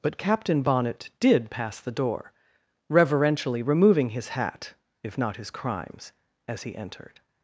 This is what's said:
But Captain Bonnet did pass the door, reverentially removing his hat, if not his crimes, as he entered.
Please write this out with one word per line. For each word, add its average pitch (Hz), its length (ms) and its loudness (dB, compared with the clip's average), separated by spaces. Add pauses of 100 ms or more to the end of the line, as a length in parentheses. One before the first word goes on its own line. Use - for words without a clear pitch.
But - 160 -4
Captain 190 460 0
Bonnet 127 460 0 (100)
did 147 300 4
pass 113 300 -8
the - 120 -8
door, 120 420 -4 (560)
reverentially 147 720 2
removing 151 480 4
his 113 200 -6
hat, - 440 -6 (300)
if 107 140 -8
not 113 180 -2
his 104 140 -12
crimes, - 640 -8 (360)
as 113 160 -8
he 110 120 -10
entered. - 440 -14 (240)